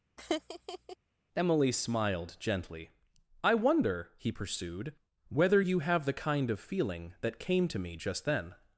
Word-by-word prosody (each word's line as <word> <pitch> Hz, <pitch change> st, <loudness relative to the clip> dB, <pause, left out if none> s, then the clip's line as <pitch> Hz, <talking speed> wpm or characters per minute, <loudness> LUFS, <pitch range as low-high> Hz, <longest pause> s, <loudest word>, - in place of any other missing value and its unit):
Emily 155 Hz, -7 st, +4 dB
smiled 100 Hz, -7 st, -1 dB
gently. 85 Hz, -6 st, -4 dB, 0.5 s
'I 225 Hz, -, +7 dB
wonder,' 230 Hz, -, +2 dB
he 115 Hz, -, -3 dB
pursued, 100 Hz, -, -5 dB, 0.3 s
'whether 190 Hz, +7 st, +6 dB
you 185 Hz, -2 st, +3 dB
have 175 Hz, -4 st, +1 dB
the 140 Hz, -, +1 dB
kind 145 Hz, -5 st, 0 dB
of 105 Hz, -5 st, -1 dB
feeling 85 Hz, 0 st, -4 dB
that 115 Hz, -, -3 dB
came 185 Hz, -1 st, +2 dB
to 110 Hz, -, -4 dB
me 85 Hz, -2 st, -6 dB
just 80 Hz, -, -4 dB
then? -, -, -1 dB
115 Hz, 135 wpm, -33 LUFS, -, 0.5 s, I